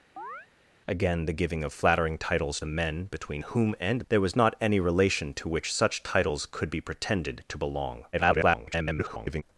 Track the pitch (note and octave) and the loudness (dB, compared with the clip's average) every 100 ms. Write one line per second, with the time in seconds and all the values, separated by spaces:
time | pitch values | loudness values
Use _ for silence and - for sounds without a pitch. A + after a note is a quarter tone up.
0 | _ F#5+ A#5 D5 C6+ _ _ _ - F#2 | _ -14 -12 -12 -14 _ _ _ -8 0
1 | F2+ F2 D#2+ E2 E2+ E2 D2 - F2+ E2+ | 0 0 -2 -2 -2 -2 -4 2 4 4
2 | D#2+ D#2 - E2+ C#2+ D2 D#2 D#2 E2 D#2 | 2 -2 -2 0 0 -4 -4 -2 -2 -2
3 | F#2+ - - D2 - A#2+ A2 G#2 F2+ B2 | -6 -8 -6 -8 -2 0 0 0 -2 -2
4 | G#2 G#2+ F#2+ A#2 A2+ - A2 G2+ F2 E2+ | 0 2 2 4 2 2 2 4 4 6
5 | F#2+ - D2 C#2+ E2 E2 - - A2 - | 4 2 -4 -6 -2 -2 -2 0 2 0
6 | - G2 E2 D2 - - E2 D#2+ - D#2 | 0 2 2 0 -6 -6 -4 -4 -6 -8
7 | - G2+ C#2+ C2+ - D2 D2 C#2+ C2+ A#1 | -2 -2 -2 -8 -10 -6 -4 -2 -4 -8
8 | - E2+ F2 E2+ F2 E2 - E2+ D#2+ D2+ | -4 2 4 4 4 2 -2 -4 -2 -2
9 | - - - D2 - | -4 -6 -4 -6 -6